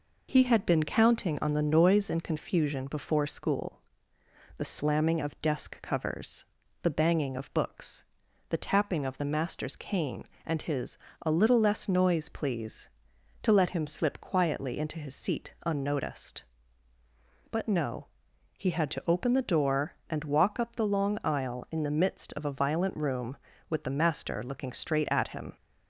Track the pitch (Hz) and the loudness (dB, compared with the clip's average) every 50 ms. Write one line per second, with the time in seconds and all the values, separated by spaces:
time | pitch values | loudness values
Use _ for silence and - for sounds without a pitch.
0 | _ _ _ _ _ - - 262 254 247 240 208 - - 170 156 156 - - - | _ _ _ _ _ 2 4 4 6 6 4 2 4 4 4 4 2 2 4 4
1 | 220 233 240 - - 180 151 - - 151 147 151 147 151 151 160 170 180 196 208 | 6 6 4 2 0 -2 -2 0 0 0 2 2 2 4 6 8 8 8 6 4
2 | 202 - 160 165 - - 165 151 - - - 170 151 143 151 135 131 139 - 147 | 2 2 -2 -2 0 -2 -4 -4 -2 0 2 2 2 2 0 -4 -4 -4 -6 -6
3 | - - 156 151 147 147 - - - 156 143 - - - - _ _ _ _ _ | -2 0 0 0 2 0 -4 -4 -2 0 0 0 -2 -8 -10 _ _ _ _ _
4 | _ _ _ _ _ _ _ - - - - - - - - - 151 151 147 151 | _ _ _ _ _ _ _ -20 -20 -20 -8 -6 -4 -2 -2 0 2 2 2 2
5 | 156 160 165 160 131 147 - _ - 160 151 151 - - - - - - 147 131 | 2 2 0 0 -2 -4 -6 _ -2 -2 -2 -2 -4 -6 -6 -14 -6 -4 -4 -4
6 | - - - - - - - - - _ _ _ _ _ _ _ - 165 151 - | -2 -4 -6 -6 -8 -10 -10 -12 -14 _ _ _ _ _ _ _ -2 -2 0 2
7 | 156 170 170 160 147 135 131 127 - - _ 160 - - - - - - - - | 2 2 2 2 0 -2 -4 -6 -8 -2 _ -2 -2 -2 -6 -14 -12 -12 -12 -12
8 | _ _ _ _ _ _ _ _ _ _ - - - - - 202 208 - 180 151 | _ _ _ _ _ _ _ _ _ _ -4 -4 -2 0 0 0 2 0 -2 -2
9 | 139 135 131 - 143 143 147 156 165 170 - - - 131 - - - - 208 185 | -2 -4 -4 -4 -4 -2 0 -2 -2 -4 -4 -8 -6 -8 -8 -10 -6 -4 -2 -2
10 | 156 135 104 95 - - - _ - - 160 156 - - 151 131 123 - - _ | -2 -2 -4 -8 -12 -14 -20 _ -6 -4 -4 -4 -2 -2 -2 -2 -4 -6 -10 _
11 | - - - _ - 160 156 165 208 226 247 233 214 208 208 - - - 180 185 | -18 -20 -20 _ -2 0 2 4 4 4 4 4 4 2 2 0 -2 0 2 4
12 | 185 180 175 160 147 - - - - 139 120 113 113 110 - - - - _ _ | 4 4 2 2 -2 -4 -6 -2 -2 -2 -2 -2 -6 -8 -10 -12 -16 -18 _ _
13 | _ _ _ _ _ _ _ - - - 208 196 185 175 - 170 156 139 - - | _ _ _ _ _ _ _ -2 2 4 6 6 4 4 0 -2 -2 -2 -2 -2
14 | 170 147 - - - - - 185 180 165 - - 131 131 120 - 151 151 - 160 | -2 -2 -2 -4 -10 -2 0 0 2 0 0 -2 -4 -4 -4 -4 -4 -4 -6 -8
15 | 147 135 - - - - 147 - - - - _ - 170 156 143 135 143 147 143 | -8 -8 -8 -4 -2 -2 -2 -2 -4 -12 -20 _ -4 -2 -2 -2 0 0 -2 -2
16 | - - - - - - - - - _ _ _ _ _ _ _ _ _ _ _ | -2 -4 -8 -10 -16 -14 -14 -16 -16 _ _ _ _ _ _ _ _ _ _ _
17 | _ _ _ _ _ _ _ _ _ _ - 220 - - 202 175 147 120 113 131 | _ _ _ _ _ _ _ _ _ _ -6 -4 -2 0 0 2 0 0 -4 -8
18 | - _ _ _ _ _ _ _ _ _ _ _ - 185 151 165 156 139 - - | -12 _ _ _ _ _ _ _ _ _ _ _ -2 -2 0 0 -2 -2 -2 -4
19 | - - 170 185 - 240 247 269 254 - 175 156 139 139 135 135 147 156 - _ | 0 0 0 2 2 2 2 2 0 2 2 2 2 2 2 0 -2 -4 -8 _
20 | _ _ 160 151 151 147 143 147 175 208 - - - - - - 220 208 202 196 | _ _ -6 -4 -2 0 4 4 4 4 2 -4 -6 -4 -2 -4 -2 0 0 0
21 | 196 202 208 196 - 160 151 139 131 127 120 127 - _ 160 160 151 143 147 151 | 0 0 -2 -2 -2 -2 -2 0 -2 -4 -6 -8 -8 _ -4 -2 -2 0 2 2
22 | 175 196 - - - - - - 151 147 135 135 139 143 156 170 185 190 - - | 2 2 0 -6 -14 -10 -10 -6 -6 -6 -2 0 0 0 2 0 0 -2 -2 -2
23 | 151 143 131 123 123 113 139 - _ - - _ _ _ 160 156 _ 139 135 143 | -2 -2 -2 -2 -4 -6 -8 -10 _ -20 -20 _ _ _ -4 -4 _ -4 0 2
24 | 160 170 156 - - - 127 110 120 123 139 - - 127 - - - - 156 156 | 2 0 0 -2 -6 -4 -6 -6 -6 -8 -8 -6 -6 -6 -6 -6 -4 0 0 0
25 | 151 - 143 131 - - - - - - - _ _ _ _ _ _ | 0 0 0 -2 -2 -2 -6 -10 -10 -10 -14 _ _ _ _ _ _